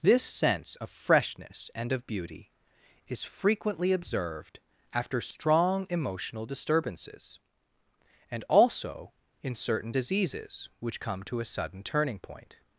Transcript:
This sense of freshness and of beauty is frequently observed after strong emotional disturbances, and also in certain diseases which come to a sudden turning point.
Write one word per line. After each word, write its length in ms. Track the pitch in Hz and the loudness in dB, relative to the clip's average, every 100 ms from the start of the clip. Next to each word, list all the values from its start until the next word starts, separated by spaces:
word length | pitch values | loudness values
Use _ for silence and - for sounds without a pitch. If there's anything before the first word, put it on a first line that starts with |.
This 200 | 160 247 | 6 6
sense 520 | - - 143 87 - - | 4 2 2 2 -2 -6
of 120 | 113 | -8
freshness 800 | - - 156 - - - - - | -10 4 4 4 -10 -8 -4 -4
and 160 | - 120 | -4 -4
of 160 | 127 - | -4 -2
beauty 420 | 104 85 - 95 _ _ _ _ _ - | -6 -6 -10 -18 _ _ _ _ _ -8
is 160 | 123 | -6
frequently 680 | - - 196 220 208 180 185 | -6 -2 0 0 -2 -2 0
observed 680 | 185 - 107 87 78 - - _ _ _ | 0 0 -2 -2 -6 -12 -20 _ _ _
after 280 | 120 - 123 | -4 -2 -2
strong 640 | - - 156 160 180 190 190 | 2 2 4 4 4 0 -2
emotional 560 | 175 127 92 - 113 113 | -2 -2 -4 -6 -8 -6
disturbances, 920 | 139 - 160 139 87 - - - - _ _ _ _ _ _ _ _ _ | -4 2 2 0 -6 -8 -8 -14 -14 _ _ _ _ _ _ _ _ _
and 120 | 113 - | -10 4
also 600 | 180 233 - 85 71 82 _ _ _ | 6 6 4 -8 -10 -14 _ _ _
in 100 | 135 | -6
certain 380 | 120 - 110 113 | 0 0 0 0
diseases 800 | 131 120 196 180 82 - - - _ | -2 0 0 0 -2 -8 -12 -12 _
which 220 | 120 - | -6 -6
come 200 | 113 95 | -6 -6
to 180 | 92 120 | -6 -4
a 40 | 113 | -2
sudden 380 | - 80 92 | -2 -4 -8
turning 360 | - 147 147 104 | -2 0 0 -4
point. 400 | - - - - _ | -10 -16 -16 -20 _